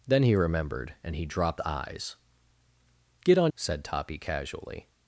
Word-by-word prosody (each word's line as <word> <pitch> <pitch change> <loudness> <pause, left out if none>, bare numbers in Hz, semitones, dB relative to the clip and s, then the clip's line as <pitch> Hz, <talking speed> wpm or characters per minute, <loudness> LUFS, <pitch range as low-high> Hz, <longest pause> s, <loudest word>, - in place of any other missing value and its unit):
Then 135 +1 +6
he 115 -5 +7
remembered 80 -5 0
and 85 -2 -6
he 80 +1 -5
dropped 85 0 -1
eyes. - - -5 1.1
"Get 180 0 +8
on," 165 -4 +5
said 75 -1 -2
Toppy - - -5
casually. - - -7
85 Hz, 140 wpm, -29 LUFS, 80-135 Hz, 1.1 s, Get